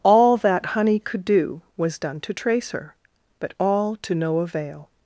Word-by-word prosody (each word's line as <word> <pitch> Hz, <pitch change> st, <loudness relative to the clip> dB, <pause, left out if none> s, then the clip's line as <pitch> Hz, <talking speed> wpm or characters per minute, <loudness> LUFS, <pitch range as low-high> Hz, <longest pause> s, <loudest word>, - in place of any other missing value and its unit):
"All 240 Hz, +4 st, +8 dB
that 195 Hz, -4 st, +1 dB
honey 215 Hz, 0 st, +2 dB
could 215 Hz, -3 st, -7 dB
do 185 Hz, -6 st, +1 dB, 0.2 s
was 165 Hz, -1 st, -2 dB
done 155 Hz, -1 st, -7 dB
to 210 Hz, -, -6 dB
trace 230 Hz, +5 st, -1 dB
her, -, -, -9 dB, 0.4 s
but -, -, -7 dB
all 200 Hz, +3 st, +1 dB
to 200 Hz, -3 st, -4 dB
no 160 Hz, 0 st, 0 dB
avail. 155 Hz, -3 st, -7 dB
190 Hz, 180 wpm, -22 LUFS, 165-215 Hz, 0.4 s, All